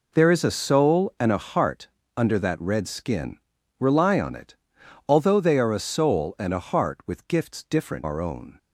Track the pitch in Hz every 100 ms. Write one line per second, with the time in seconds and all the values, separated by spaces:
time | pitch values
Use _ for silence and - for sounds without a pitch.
0 | _ - 165 170 120 - - 139 143 170
1 | 190 _ 117 101 - 180 110 64 - _
2 | _ - 113 107 92 85 87 107 92 -
3 | - 98 62 - _ _ _ _ 131 147
4 | 185 180 90 123 - _ _ _ - -
5 | - 151 190 208 170 143 117 104 - -
6 | 156 92 76 - 95 92 - 175 87 -
7 | - 90 _ 170 - - - 156 - -
8 | 78 76 85 64 - - _